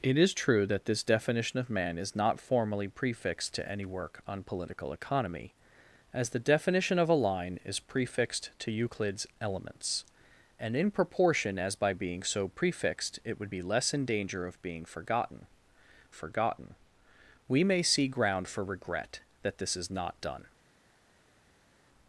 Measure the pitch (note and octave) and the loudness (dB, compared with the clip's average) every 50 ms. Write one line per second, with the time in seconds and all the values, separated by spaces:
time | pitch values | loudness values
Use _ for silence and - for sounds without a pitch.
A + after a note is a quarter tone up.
0 | - C3+ C3 D3+ F3 G3 - - - - A#2+ G#2 G2+ G2 G#2 G2 - - G#2+ - | 2 4 6 6 6 4 4 0 2 4 6 6 6 4 2 0 2 0 0 0
1 | - - A2 A2 - - A#2 A#2 A#2 - - B2+ B2 A#2+ A2 F#2+ F2+ F2 E2+ E2 | 4 4 4 4 4 0 0 0 0 0 -2 -2 -2 0 -2 0 0 0 -2 -4
2 | F#2 - - G#2 G#2 A2+ - - - - C3 A#2+ A2+ G#2+ G#2 G2+ G2+ F#2+ - - | -6 -4 0 2 2 2 2 0 -2 0 2 2 2 2 -2 -2 -4 -6 -4 -2
3 | - B2+ A2+ - - F#2+ E2 - - - - - - - G2+ G2+ G2 F#2 F#2 F#2 | -2 -2 -2 -2 -4 -4 -4 -4 -6 -6 -4 -6 -6 -4 -6 -6 -6 -6 -4 -6
4 | E2+ - - - - - G2 G2 F#2+ - G#2+ F2+ F2 E2 - - - C2+ D2 - | -6 -8 -10 -14 -10 -8 -8 -8 -6 -6 -6 -6 -6 -6 -8 -8 -8 -8 -8 -8
5 | - - C#3 C#3 A#2 F2+ E2+ C#2+ A#1 - _ _ _ - - - - - - - | -6 -2 -2 -2 -2 -2 -6 -8 -10 -14 _ _ _ -20 -20 -20 -20 -20 -20 -20
6 | _ _ - B2+ B2 - - B2 A#2+ - D3 D#3 - F#3+ F3+ F#3 F3+ - F#3+ F3 | _ _ -4 -4 -2 -2 -2 -2 4 4 4 4 4 2 2 2 2 2 4 4
7 | E3+ D#3 E3+ D3 A2+ G2 F#2+ F#2 F2 F2+ F2+ - - - G2 - - - - C3+ | 6 6 6 4 6 2 2 0 -2 -4 -6 -8 -6 -6 -6 -6 -8 -2 0 0
8 | B2+ - - - A#2+ - - - - - - _ - A#2+ A2 A2 A#2 A#2+ - - | 0 0 2 0 0 0 0 -8 -8 -10 -14 _ -6 -4 -2 0 -2 -2 -2 -2
9 | G#2+ G2+ G2 G#2 - - _ _ A2+ G#2 F#2+ F2+ E2 - - - - - - - | -2 -2 -2 -4 -10 -10 _ _ -4 -4 -4 -4 -6 -10 -14 -8 -6 -4 -4 -4
10 | - - _ - - - - - - _ _ - - A2 A#2 C3+ F3+ G#3 - - | -6 -10 _ -20 -20 -20 -20 -20 -20 _ _ -8 -6 -2 0 2 2 2 2 2
11 | F3+ - - - F3+ F3 D3+ - - G#2 G2 F#2 F2+ G2 G2+ - G#2 G2+ F#2+ F2 | 0 2 4 4 6 6 6 4 0 0 0 0 -2 -2 0 2 2 2 2 0
12 | G2+ F2+ F2 F2+ F#2 - - G#2+ G2 F#2 - - F3 F3+ E3 - - F2 D#2+ - | -2 -4 -4 -2 -4 -2 0 0 -2 -2 -2 0 0 0 0 2 0 -2 0 -2
13 | - - - - _ A#2 G#2+ - G#2+ G2+ G#2 F#2 F2 F2+ G#2 B2 - - - C#3+ | -6 -8 -8 -8 _ -8 -6 -6 -6 -6 -4 -6 -2 0 0 2 2 2 0 0
14 | C3+ A#2+ A2+ G#2 G2+ F#2 - F#2 F2+ F2+ - _ - F#2 E2 D#2+ E2 - - E2+ | 0 0 0 0 0 -2 -4 -4 -6 -6 -8 _ -8 -8 -8 -8 -10 -10 -12 -12
15 | E2 - A2+ A#2+ - - - A1+ - - - _ _ _ _ _ - - - - | -4 -2 0 0 0 -4 -8 -18 -18 -20 -20 _ _ _ _ _ -20 -20 -20 -20
16 | - _ - - - E2 - A2 G#2+ - - - - - - _ - _ _ _ | -20 _ -14 -12 -10 -4 0 0 0 0 0 -4 -12 -18 -18 _ -20 _ _ _
17 | _ - - - - - - _ _ - B2+ C#3 F3+ G3 F#3+ F3 E3+ - - - | _ -20 -20 -20 -20 -20 -20 _ _ 2 4 4 6 4 4 2 4 2 4 4
18 | C#3 C3 B2+ B2+ A2 G2+ F#2+ F#2 F#2 - - A2+ G2 F#2 G2 F2+ - - E2+ D#2 | 2 0 2 2 2 4 4 0 -2 -4 -4 -4 -4 -4 -4 -6 -4 -4 -4 -4
19 | - - - - - _ _ _ - G2+ - - F#2+ - - F#2 F2 E2+ F#2+ F#2 | -4 -8 -14 -18 -18 _ _ _ -4 -4 -2 -2 -4 -4 -4 -4 -4 -4 -4 -4
20 | F2 E2+ - _ - D2 C2+ - - - _ _ _ _ _ _ _ _ _ _ | -4 -4 -6 _ -8 -6 -6 -8 -12 -18 _ _ _ _ _ _ _ _ _ _
21 | _ _ _ _ _ _ _ _ _ _ _ _ _ _ _ _ _ _ _ _ | _ _ _ _ _ _ _ _ _ _ _ _ _ _ _ _ _ _ _ _
22 | _ | _